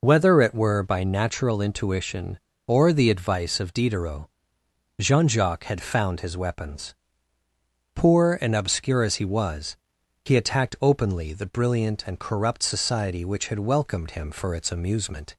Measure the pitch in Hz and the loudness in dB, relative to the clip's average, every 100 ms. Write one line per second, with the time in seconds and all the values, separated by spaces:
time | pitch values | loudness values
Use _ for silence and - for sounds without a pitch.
0 | 117 156 185 170 113 113 107 104 95 92 | 6 6 8 6 4 2 2 2 0 0
1 | 95 98 113 - 127 104 101 - 101 92 | 2 0 0 0 -2 0 -2 -2 -2 -2
2 | - 98 90 92 _ _ - 123 165 151 | -4 -8 -8 -10 _ _ 0 4 4 6
3 | 120 98 90 92 85 - 92 120 120 101 | 4 4 -2 -2 -2 -4 -2 0 0 0
4 | 82 73 78 _ _ _ _ _ _ - | -4 -8 -14 _ _ _ _ _ _ -4
5 | 101 139 160 113 92 85 - 98 - 120 | 2 4 4 2 0 -2 -6 -8 -2 0
6 | 98 87 90 90 90 - 78 73 - _ | 0 -2 -6 -4 -6 -6 -12 -12 -16 _
7 | _ _ _ _ _ _ _ _ _ - | _ _ _ _ _ _ _ _ _ 2
8 | 170 170 170 175 120 107 98 - - 131 | 4 6 4 2 0 0 0 -4 0 0
9 | 107 - 98 107 98 76 76 - _ _ | 0 -2 -2 -2 -2 -6 -12 -16 _ _
10 | _ _ - 127 - 135 127 - 139 143 | _ _ 2 2 2 -2 -2 0 2 2
11 | 110 90 78 90 101 - 123 117 110 107 | 0 -2 -6 -8 -8 -2 0 0 0 -4
12 | - 90 - 107 113 - - 104 - 117 | -8 -10 -6 -2 -2 -2 -4 -2 -2 -2
13 | 101 87 87 101 - 104 104 143 143 95 | -2 -4 -4 -4 -4 -4 0 0 0 -6
14 | 80 - 78 - 95 82 - 85 90 110 | -6 -8 -10 -6 -6 -4 -4 -4 -2 -2
15 | 98 76 76 | -4 -10 -12